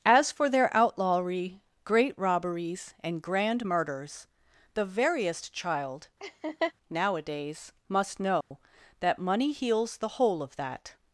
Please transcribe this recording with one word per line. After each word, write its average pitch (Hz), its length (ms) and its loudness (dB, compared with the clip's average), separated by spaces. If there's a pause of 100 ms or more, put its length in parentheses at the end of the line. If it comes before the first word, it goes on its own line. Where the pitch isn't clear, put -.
As 254 260 8
for 285 180 0
their 262 260 4
outlawry, 185 840 2 (220)
great 233 340 2
robberies, 175 840 -2
and 165 200 -4
grand 208 460 0
murders, 147 600 -4 (460)
the 214 120 0
veriest 214 680 -2
child, 143 560 -6 (840)
nowadays, 156 840 -4 (160)
must 196 320 0
know 185 380 -2 (420)
that 180 180 2
money 226 360 0
heals 226 420 0
the - 240 -6
whole 196 220 4
of 135 140 -10
that. 131 400 -8 (180)